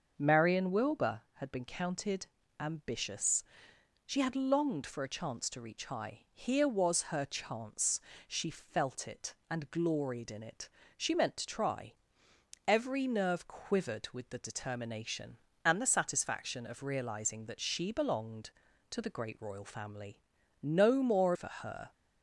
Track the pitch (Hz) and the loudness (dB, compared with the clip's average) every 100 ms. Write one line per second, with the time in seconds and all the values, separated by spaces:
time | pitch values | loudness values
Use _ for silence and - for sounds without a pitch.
0 | _ - 147 156 175 185 185 196 277 311 | _ 0 6 8 8 4 4 2 2 2
1 | 113 107 _ - 139 131 123 - 180 180 | 0 0 _ -10 -6 -6 -8 -4 -2 -2
2 | 208 190 - _ _ - 151 160 - 117 | -2 -4 -6 _ _ -8 -6 -4 -4 -4
3 | - 101 - - - - - - _ _ | -4 -2 0 0 -2 -20 -20 -20 _ _
4 | - 277 254 269 262 277 294 165 - - | -4 0 0 0 2 4 4 -2 -6 -6
5 | 135 - 160 117 - 127 117 - - 123 | -6 -4 -4 -4 -6 -6 -12 -12 -8 -6
6 | 107 110 _ - - 277 294 202 175 175 | -6 -10 _ -8 0 4 4 4 4 2
7 | - 156 139 - - 113 107 - - - | 0 -2 -2 -6 -6 -8 -8 -2 0 0
8 | - - - - 165 - - 175 135 - | -6 -20 -8 -4 -4 -8 -4 0 0 -2
9 | - - - - _ 160 143 165 170 156 | -10 -10 -12 -12 _ -6 -4 0 2 2
10 | 135 120 117 104 110 - - _ - - | 0 -4 -6 -8 -10 -12 -16 _ -20 -4
11 | - 339 202 - - - 196 101 110 - | 0 4 2 0 -8 0 0 0 -8 -18
12 | _ _ _ _ _ - - 220 254 269 | _ _ _ _ _ -2 4 4 4 0
13 | 262 220 185 175 - - - 196 180 110 | 2 2 2 0 -4 -16 2 2 2 -6
14 | - 123 123 123 - - 135 123 113 110 | -6 -10 -8 -10 -8 -6 -4 -4 -4 -6
15 | 113 - 110 120 _ _ 170 175 254 - | -6 -8 -8 -16 _ _ 2 4 4 2
16 | 156 139 - 107 - 127 117 120 139 135 | 2 -2 -2 -4 -4 -8 -8 -6 -4 -2
17 | 120 107 110 110 113 110 - - 180 233 | -2 -4 -4 -4 -10 -6 -4 -2 -2 0
18 | 285 120 113 110 - _ _ _ _ - | 2 0 -2 -10 -14 _ _ _ _ -8
19 | 110 - 113 - 107 101 101 117 104 104 | -6 -6 -6 -6 -10 -8 -10 -10 -10 -10
20 | 101 - _ _ _ _ 139 165 214 269 | -12 -14 _ _ _ _ 0 6 8 6
21 | 254 196 185 175 - - 110 - - _ | 4 4 4 2 -4 -8 -8 -8 -12 _
22 | _ _ | _ _